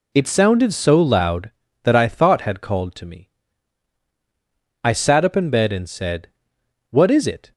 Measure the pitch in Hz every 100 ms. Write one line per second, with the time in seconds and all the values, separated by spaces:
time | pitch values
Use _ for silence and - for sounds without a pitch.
0 | _ 139 135 - 202 233 254 - - 156
1 | 160 117 85 85 - _ _ _ - 117
2 | 117 - 170 156 107 95 - 95 92 -
3 | 87 85 92 _ _ _ _ _ _ _
4 | _ _ _ _ _ _ _ _ 117 110
5 | - 147 185 196 170 117 107 98 87 -
6 | 90 85 - _ _ _ _ _ _ 123
7 | 185 294 165 - _